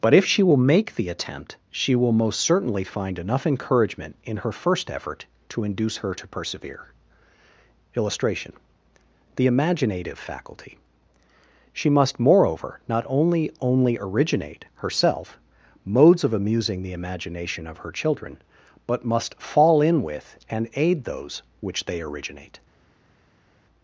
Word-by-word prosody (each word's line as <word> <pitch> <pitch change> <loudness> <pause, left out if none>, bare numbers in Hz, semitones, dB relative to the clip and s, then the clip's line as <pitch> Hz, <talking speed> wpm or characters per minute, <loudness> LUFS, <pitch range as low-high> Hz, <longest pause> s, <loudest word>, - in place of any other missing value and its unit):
But 115 - +6
if 190 - +8
she 205 - +4
will 175 -7 +6
make 165 +13 +4
the 90 - -3
attempt, 85 - -8
she 130 - +1
will 120 -1 +3
most 110 -2 +2
certainly 125 - +2
find 95 -1 -6
enough 120 +10 -3
encouragement 125 - 0
in - - -7
her - - -4
first - - -1
effort - - -9 0.2
to 115 - -4
induce 105 +2 -3
her 95 -3 -5
to - - -12
persevere. - - -9 1.0
Illustration: - - -2 0.8
THE 130 - +2
IMAGINATIVE 130 - 0
FACULTY. - - -14 1.0
She 150 - 0
must, 140 -1 +3
moreover, 120 - +4
not 115 +1 -1
only 155 +3 +1
only 125 -2 +2
originate, 95 -2 -2
herself, - - -1 0.5
modes 150 - +7
of - - +2
amusing 105 -2 -1
the 95 -1 -8
imagination 85 -1 -7
of 80 - -13
her - - -12
children, - - -3 0.5
but 120 +1 -2
must 115 -1 -1
fall 155 0 +5
in 160 -1 +4
with 75 -5 -10
and 115 +1 -4
aid 160 0 +1
those 70 -9 -8 0.2
which - - -4
they 85 - -5
originate. 75 -3 -11
115 Hz, 135 wpm, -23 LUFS, 95-145 Hz, 1.0 s, if